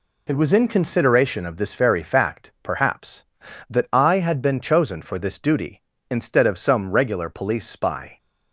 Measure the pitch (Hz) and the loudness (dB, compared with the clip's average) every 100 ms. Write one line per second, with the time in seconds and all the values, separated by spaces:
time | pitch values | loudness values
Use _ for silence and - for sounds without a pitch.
0 | _ _ - 139 151 202 240 196 165 180 | _ _ -6 0 2 4 4 0 0 2
1 | 139 120 135 104 87 82 104 - 123 92 | 4 4 2 -2 -8 -6 -6 2 2 2
2 | 78 131 87 - - _ - 92 135 - | 2 2 2 -4 -20 _ -8 -2 -2 -2
3 | - - _ _ - - - 110 - 127 | -14 -18 _ _ -20 -20 -4 -4 0 2
4 | 147 190 170 147 139 135 - 160 151 85 | 4 2 0 0 -2 -2 2 2 2 -6
5 | 78 95 95 - 143 156 82 98 _ _ | -8 -6 -4 -4 -2 -2 -4 -12 _ _
6 | _ 120 - 147 117 92 - 123 98 104 | _ -6 0 2 2 0 0 0 2 -2
7 | 131 95 82 - 101 113 - - 92 69 | 0 -4 -6 -6 -4 -4 -6 -4 -4 -4
8 | 65 - _ _ _ | -12 -20 _ _ _